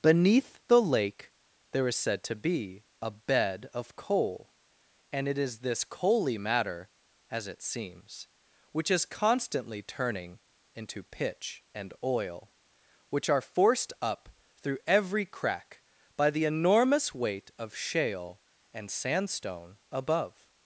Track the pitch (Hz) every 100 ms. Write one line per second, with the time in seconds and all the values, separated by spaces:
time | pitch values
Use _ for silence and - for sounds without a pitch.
0 | 156 170 180 240 - - - 240 202 123
1 | 104 - - _ _ _ _ 135 127 -
2 | 120 98 - 107 143 170 98 95 _ _
3 | 113 107 - 131 101 95 113 120 - -
4 | - 202 110 92 - _ _ _ _ _
5 | _ 139 139 139 135 113 123 117 - -
6 | 180 233 151 110 104 120 98 87 92 _
7 | _ _ _ 117 101 87 - 120 98 87
8 | - - - _ _ _ _ 151 160 180
9 | - - 214 247 - 135 113 107 - -
10 | 123 101 87 90 _ _ _ - 110 104
11 | 95 - 127 - - - _ 107 98 -
12 | 131 123 98 87 110 _ _ _ _ _
13 | _ 143 - 143 - - 202 247 - -
14 | 117 - - _ _ _ 143 135 - 202
15 | 190 208 196 - 123 90 - - _ _
16 | _ - 147 151 156 156 170 214 262 294
17 | - 131 117 98 - - 110 - - 165
18 | 131 95 87 92 _ _ _ 110 104 -
19 | 127 160 196 - 101 90 85 101 _ 135
20 | 131 160 101 _ _ _